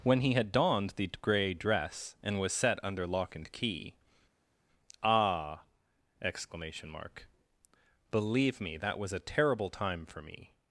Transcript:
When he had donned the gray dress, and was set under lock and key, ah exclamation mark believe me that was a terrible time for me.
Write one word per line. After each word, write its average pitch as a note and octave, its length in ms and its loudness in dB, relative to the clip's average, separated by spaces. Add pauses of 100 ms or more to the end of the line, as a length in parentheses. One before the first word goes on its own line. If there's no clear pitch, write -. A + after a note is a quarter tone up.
When B2+ 180 6
he C3 120 4
had A2+ 180 2
donned A#2+ 440 2
the G2+ 120 0 (140)
gray G2+ 320 4
dress, F#2 680 -2
and G2+ 160 -2
was F#2+ 140 0
set A#2+ 280 2
under F#2+ 240 -2
lock F2+ 300 -2
and D#2+ 160 -12
key, - 460 -6 (1040)
ah F#2 640 2 (580)
exclamation D#2+ 720 -8
mark - 380 -14 (840)
believe A#2 480 2
me E2 160 -6
that G2 220 -2
was G2 140 -4
a F#2 80 -4
terrible A#2+ 500 0
time F2+ 340 -4
for - 160 -14
me. - 360 -18 (160)